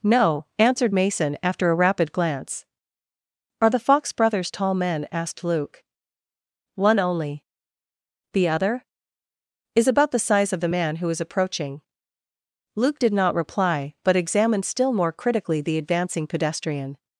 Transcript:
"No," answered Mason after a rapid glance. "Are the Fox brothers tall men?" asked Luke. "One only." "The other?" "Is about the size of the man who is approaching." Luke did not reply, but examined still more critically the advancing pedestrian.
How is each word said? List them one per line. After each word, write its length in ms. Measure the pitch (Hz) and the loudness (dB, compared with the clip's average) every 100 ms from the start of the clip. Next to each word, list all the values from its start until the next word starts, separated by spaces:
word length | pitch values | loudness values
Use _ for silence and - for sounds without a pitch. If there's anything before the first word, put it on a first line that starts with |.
"No," 440 | 208 247 190 147 - - | 4 4 4 0 -6 2
answered 380 | 233 254 233 | 2 4 0
Mason 420 | 190 190 - 151 147 | 2 0 0 -2 -2
after 280 | 185 185 175 | -4 0 0
a 40 | |
rapid 360 | 165 180 202 160 | 4 2 2 -2
glance. 540 | - 170 139 151 - _ _ _ _ _ _ _ _ _ _ | 0 -2 -4 -8 -14 _ _ _ _ _ _ _ _ _ _
"Are 80 | 226 | 0
the 120 | 233 | 2
Fox 340 | - 285 - | 4 2 2
brothers 360 | - 226 220 220 | 0 0 0 -4
tall 240 | - 196 | -4 -2
men?" 320 | 190 180 170 151 | 0 0 -2 -4
asked 320 | 170 165 - | -6 -6 -6
Luke. 400 | 175 165 143 - _ _ _ _ _ _ _ _ _ | -2 -2 -2 -12 _ _ _ _ _ _ _ _ _
"One 240 | - 202 220 | 0 2 2
only." 460 | 180 170 151 147 _ _ _ _ _ _ _ _ _ | 0 -2 -4 -8 _ _ _ _ _ _ _ _ _
"The 160 | 196 175 | 0 2
other?" 380 | 160 190 247 _ _ _ _ _ _ _ _ _ - | 2 0 -2 _ _ _ _ _ _ _ _ _ 2
"Is 120 | 233 | 4
about 240 | 240 294 | 4 2
the 120 | 233 | 0
size 300 | - 202 202 | 2 2 2
of 80 | 175 | -2
the 100 | 170 | -2
man 260 | 175 160 160 | 0 -2 -2
who 140 | 170 | -4
is 100 | 165 | -4
approaching." 600 | 160 - 185 - 143 143 _ _ _ _ _ _ _ _ _ - | -4 -2 -2 -4 -8 -10 _ _ _ _ _ _ _ _ _ -2
Luke 240 | 262 294 | -2 2
did 160 | 233 | 0
not 220 | 202 185 165 | 2 0 0
reply, 580 | 156 - 185 151 139 _ | -4 -2 0 0 -4 _
but 140 | - 185 | 0 0
examined 480 | 170 208 226 208 185 | 0 0 0 0 -4
still 260 | - 262 | -2 0
more 220 | 220 170 | 2 0
critically 480 | - 240 226 - 156 | 0 -2 -2 -2 -2
the 160 | 147 160 | -2 -4
advancing 500 | 151 175 180 170 151 | -2 -2 -2 -4 -4
pedestrian. 680 | 160 156 - 165 143 135 139 _ | -2 -2 -2 -6 -6 -8 -12 _